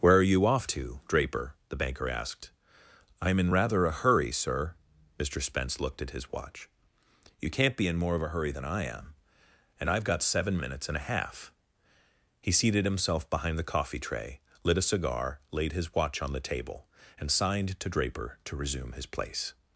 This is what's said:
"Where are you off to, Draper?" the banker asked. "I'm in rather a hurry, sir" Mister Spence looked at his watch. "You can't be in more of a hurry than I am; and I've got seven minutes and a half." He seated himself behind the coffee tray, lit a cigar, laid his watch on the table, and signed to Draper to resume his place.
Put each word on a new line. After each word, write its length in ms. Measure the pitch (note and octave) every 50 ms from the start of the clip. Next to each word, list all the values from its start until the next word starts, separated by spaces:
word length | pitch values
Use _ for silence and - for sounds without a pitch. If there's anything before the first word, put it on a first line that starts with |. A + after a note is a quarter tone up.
"Where 160 | - F2+ F#2
are 120 | F#2+ F#2+ F#2+
you 180 | F#2+ F#2 G2
off 200 | A2 C3 B2 -
to, 340 | - - C#2 B1+ A#1+ A#1+ - _ -
Draper?" 460 | D#2+ D#2 C#2 C2 - A1+ B1 B1+ - _ _
the 80 | _ -
banker 320 | B1+ C#2 B1+ B1+ - C2
asked. 460 | B1 B1 A1+ A1+ - - _ - - _ _ _ _ _ - - - - - _ _ _ _
"I'm 160 | - F#2 F#2
in 140 | F#2+ F2+ F2
rather 360 | F2+ F#2 G#2 A2 A2 F#2+ F2+
a 60 | E2
hurry, 380 | D#2+ - - B2+ B2 E2+ C#2 A#1+
sir" 460 | A#1+ - - - C2 C2+ D#2 E2 - _ _ _ _ - - _ _ -
Mister 200 | D2 D2 - -
Spence 400 | C2 - - C2+ C2 B1 - -
looked 220 | C2+ C2 - -
at 100 | C2+ B1+
his 200 | - A#1+ - -
watch. 380 | - - C2 - - - - _ _ _ _ _ _ _ _ _ _ _ _ - _ _
"You 100 | - E2
can't 260 | - - C3+ C3 A#2+
be 120 | - G2
in 80 | F2 E2
more 180 | E2+ E2+ F2 E2+
of 80 | E2
a 60 | D#2+
hurry 240 | D2+ D#2+ E2 D#2 D2
than 140 | C#2 C#2 C2
I 200 | D2 F2 G#2 E2+
am; 300 | - A#1 G1+ - D2+ - _ _ _ _ _ _ _ _ _ _ _ _ _
and 80 | C#2+ E2
I've 160 | F2+ A2+ G#2
got 180 | - E2+ E2
seven 380 | - - - F2 E2 G#2 F#2+ E2+
minutes 280 | C2+ B1+ C2 C2+ - -
and 100 | D2 D2
a 100 | - -
half." 420 | B2 - - - - - - - _ _ _ _ _ _ _ _ _ _ _ _ _ _ _ _ _ _
He 100 | - G#2
seated 320 | F#2 - - A2+ G2+ G2+ F#2
himself 460 | G2+ G2 F2+ - - E2+ D#2+ - _
behind 280 | - D2 D#2+ E2 D#2+ D#2+
the 140 | D#2+ -
coffee 260 | - D#2+ D2 - - B1+
tray, 420 | - - - A1 G#1+ - C2 - _ _ _ _
lit 140 | _ F2 E2
a 60 | F#2
cigar, 580 | F#2 - G#2+ F#2 D#2+ C2+ A#1+ A#1 B1 C2+ - - _ _
laid 220 | - D#2 D#2+ D#2
his 220 | C#2+ F2+ E2+ - -
watch 260 | E2+ D#2 D2+ - -
on 120 | D2 C2+ C#2
the 140 | C2+ - -
table, 400 | D2 B1 A#1+ - G1+ - - _ _ - - - -
and 140 | - - D2
signed 500 | - - G2 F#2 G2+ G2+ G2 F#2 F#2 -
to 80 | - -
Draper 500 | - D2+ C2 A#1+ - - A1 - - _ _
to 120 | - D2+
resume 360 | C#2 D2 C#2+ C2+ C2 B1 A#1+
his 140 | A#1+ - -
place. 480 | - - - G1+ - - - - - - _ _ _ _